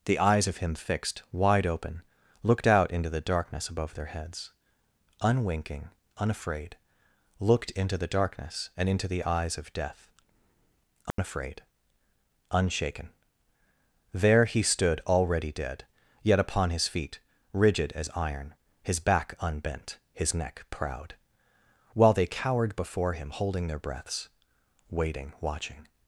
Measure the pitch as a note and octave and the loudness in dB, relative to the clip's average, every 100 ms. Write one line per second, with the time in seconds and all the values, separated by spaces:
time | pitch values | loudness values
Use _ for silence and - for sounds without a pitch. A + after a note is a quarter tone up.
0 | - F#2 F#2+ G#2 G2 - F2 D#2 - E2+ | 0 2 4 4 2 -2 -4 -4 -4 -4
1 | - - - F2 G2 G2+ F#2 D#2+ D#2+ D#2+ | -4 -10 -10 0 4 4 2 -4 -6 -12
2 | - _ _ _ G#2 A#2+ A2+ G#2 F2 E2+ | -16 _ _ _ 2 4 6 6 6 0
3 | E2 D#2+ - F2+ - D2+ - E2 D#2 - | -2 -4 0 -2 -2 -8 -6 -6 -6 -8
4 | D2+ E2 D#2 - - _ _ _ _ _ | -10 -10 -10 -14 -16 _ _ _ _ _
5 | _ _ A2 B2+ G#2 D#2+ - C#2+ - _ | _ _ 0 2 0 -2 -6 -10 -10 _
6 | _ - G#2 G#2+ - D2+ D#2 - _ _ | _ -4 -2 -2 -4 -6 -10 -18 _ _
7 | _ _ _ _ G2 A#2 - - F#2+ F2+ | _ _ _ _ 4 4 4 -2 -2 0
8 | E2+ G2 G2 - - - - - F#2 F#2+ | 0 0 0 -2 -12 -10 -10 -2 0 2
9 | F2+ F2+ E2 E2+ E2+ - D2 - D2 - | 0 -2 0 -2 -2 -6 -8 -8 -8 -10
10 | - _ _ _ _ _ _ _ _ _ | -20 _ _ _ _ _ _ _ _ _
11 | - - F2 - C2 - _ _ _ _ | -10 -6 -6 -6 -8 -12 _ _ _ _
12 | _ _ _ _ _ F2+ F#2 - D2 - | _ _ _ _ _ 2 2 0 -4 -6
13 | E2 _ _ _ _ _ _ _ _ _ | -16 _ _ _ _ _ _ _ _ _
14 | _ F#2 G#2 A2+ A#2 A2+ G2 - F2 D#2 | _ 2 6 8 6 2 0 2 2 2
15 | - F#2 F2+ E2+ D#2 D2 C2 C2+ - _ | 2 4 4 0 -2 -6 -6 -8 -16 _
16 | _ _ G#2+ G2 G2 G#2 F2+ E2+ - F2 | _ _ 4 4 4 2 2 0 -2 -4
17 | C#2+ - _ _ _ G2 G#2+ F#2+ D2 D2+ | -6 -12 _ _ _ 4 4 4 -2 -4
18 | D#2 F2 D#2+ C#2+ C#2+ - _ _ - E2+ | -6 -4 -4 -4 -10 -18 _ _ -4 -2
19 | G2+ F2+ - - E2+ D2+ D2 C2+ - - | 2 2 0 -6 -4 -4 -6 -8 -12 -18
20 | _ - D#2+ E2 C#2 - - - C#2+ B1+ | _ -4 -2 -2 -6 -10 -16 -8 -6 -6
21 | D#2 - _ _ _ _ _ _ _ A2 | -14 -20 _ _ _ _ _ _ _ 6
22 | A2 G#2 F2 - C3 B2 A2+ - E2+ - | 6 6 0 0 -2 0 0 -2 -6 -2
23 | F2+ E2 D2 - G2 F#2 E2+ D2+ D2 C2 | -2 -2 -8 -4 -2 -2 -2 -4 -6 -10
24 | - - - _ _ _ _ _ _ E2 | -8 -10 -10 _ _ _ _ _ _ -2
25 | D#2+ C#2 C2+ - D#2 D2+ - D2+ D#2+ _ | -2 -4 -10 -6 -6 -4 -10 -14 -20 _